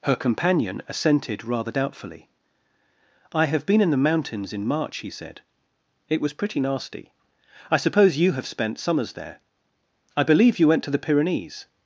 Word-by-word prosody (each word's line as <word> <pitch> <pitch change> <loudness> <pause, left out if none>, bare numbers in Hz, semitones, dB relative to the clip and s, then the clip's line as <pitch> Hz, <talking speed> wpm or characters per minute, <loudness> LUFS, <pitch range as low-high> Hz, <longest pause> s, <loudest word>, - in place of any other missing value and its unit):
Her 135 - +2
companion 160 +9 0
assented 145 -9 0
rather 115 0 -4
doubtfully. 135 +1 -6 1.1
"I 160 0 +3
have 155 -1 -2
been 210 +2 +4
in 185 -6 +3
the 145 - +1
mountains 140 -8 -1
in 105 -1 -6
March," 150 +6 -3
he - - -9
said. - - -13 0.7
"It 155 0 0
was 150 0 -2
pretty 205 +7 -4
nasty. 135 -2 -5 0.6
I - - +4
suppose 195 -7 +4
you 175 +4 +4
have 130 -5 -6
spent 110 -1 -4
summers 170 -2 -2
there. - - -13 0.8
I - - +4
believe 210 +8 +5
you 160 - +6
went 160 +1 +4
to 145 - -7
the 140 - 0
Pyrenees." 175 - -1
150 Hz, 165 wpm, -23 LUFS, 135-170 Hz, 1.1 s, you